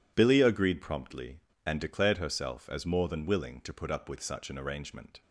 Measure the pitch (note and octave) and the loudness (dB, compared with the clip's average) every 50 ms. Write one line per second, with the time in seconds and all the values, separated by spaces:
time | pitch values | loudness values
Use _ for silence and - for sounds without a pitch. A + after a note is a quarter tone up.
0 | _ _ _ - A2 B2 C3+ C#3 C3+ A#2+ G#2 F#2+ G2 F#2 F2+ - - - D#2 D2 | _ _ _ 6 6 8 8 8 8 6 6 4 2 2 2 0 -4 -6 -6 -6
1 | C#2 - - C2+ B1+ B1 C2+ - _ _ _ _ _ D#2+ D#2 D2+ D#2+ D2+ - - | -6 -10 -12 -12 -12 -12 -14 -18 _ _ _ _ _ -4 -2 -2 -4 -6 -2 2
2 | G2 G#2 G#2 F2+ E2+ C#2+ - - C#2+ C2 B1 - - - - D2 - F2 F2 F2+ | 2 2 2 2 -2 -4 -4 -4 -6 -6 -8 -10 -12 -10 -10 -6 -4 0 0 0
3 | F2+ E2 E2 D#2 D2+ E2+ G#2 F2+ C#2 B1 B1+ B1 _ - D#2 - - - D#2+ C2+ | 0 0 -2 -4 0 0 0 0 0 -6 -12 -14 _ -14 -12 -10 -6 -6 -6 -6
4 | - - C#2 - - - C2+ A#1+ - - C2+ C2+ C2+ C#2 C#2 D2 C#2+ - - - | -6 -10 -12 -10 -8 -10 -10 -10 -10 -12 -12 -8 -8 -8 -8 -8 -10 -12 -14 -16
5 | - - - - _ _ | -18 -18 -20 -20 _ _